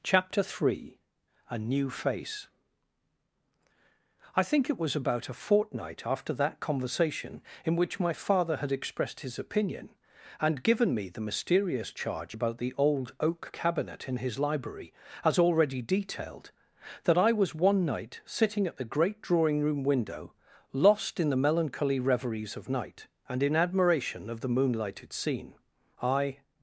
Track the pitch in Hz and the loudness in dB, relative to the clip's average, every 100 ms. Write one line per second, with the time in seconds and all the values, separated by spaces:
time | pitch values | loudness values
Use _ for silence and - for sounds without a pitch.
0 | - 185 185 - - - 143 104 - - | 4 2 4 -2 -2 2 2 2 -8 -18
1 | _ _ _ _ _ 120 110 139 135 - | _ _ _ _ _ -6 -2 0 -2 -2
2 | 143 104 - - - _ _ _ _ _ | -2 -2 -8 -10 -14 _ _ _ _ _
3 | _ _ _ _ _ _ _ _ _ _ | _ _ _ _ _ _ _ _ _ _
4 | _ _ - - 185 302 254 262 165 151 | _ _ -4 -2 2 2 2 0 -2 0
5 | 131 120 - 127 - 104 - 107 80 - | 0 -2 -4 -12 2 2 4 -6 -8 -8
6 | 117 135 - 131 147 - - 139 127 - | -4 -4 -2 0 0 -2 -4 -2 -2 0
7 | 165 - - - - - - 170 175 - | 0 -2 -10 -14 -16 -6 -2 0 0 0
8 | 175 - - 190 170 151 139 135 - - | -2 -2 0 2 2 -2 -2 -4 -4 -4
9 | 139 - 131 - - 214 202 67 - _ | -6 -6 -10 -8 -4 -2 -2 -4 -12 _
10 | _ - - - 156 139 220 226 220 113 | _ -20 -20 -2 0 2 2 4 2 2
11 | 95 110 107 - - 180 202 127 - - | -2 -6 -4 -4 2 2 2 -4 -6 -6
12 | 117 82 85 110 117 120 123 - 147 143 | -4 -4 -6 -2 -2 0 -4 2 2 2
13 | 127 - 160 170 - - 170 160 98 - | -4 -2 -2 -2 -12 -2 -2 0 -4 -8
14 | - 127 123 110 143 151 117 76 85 _ | -4 -4 -4 -2 -2 -2 -6 -10 -14 _
15 | - - 160 151 175 160 147 131 117 196 | -20 -2 0 4 4 4 2 0 -2 -2
16 | 190 - 78 - - _ _ _ - - | -2 -8 -8 -10 -16 _ _ _ -18 -2
17 | - 165 214 220 190 156 185 202 165 98 | 2 4 4 4 0 4 4 4 2 0
18 | 113 - - - 214 208 185 - 113 147 | -6 -14 -12 0 0 2 -2 -2 -4 2
19 | 180 208 - 170 160 147 147 147 135 139 | 2 0 0 2 4 2 2 0 2 2
20 | 107 76 87 _ _ - _ 135 180 214 | 0 -6 -12 _ _ -20 _ 4 4 4
21 | - - 156 131 143 165 156 - 139 135 | -2 -2 0 2 2 2 0 -2 0 2
22 | 127 127 127 110 107 110 101 131 87 - | 2 2 0 -4 -6 -10 -4 -4 -4 -12
23 | - _ - 127 143 156 175 190 180 160 | -20 _ -6 -2 2 2 2 2 4 2
24 | - 92 101 117 127 123 135 113 104 - | -2 -8 -8 -4 0 2 2 0 -4 -8
25 | - - 160 120 90 - _ _ _ _ | -14 -6 -4 -4 -6 -18 _ _ _ _
26 | 123 139 139 131 _ _ | 0 0 -2 -6 _ _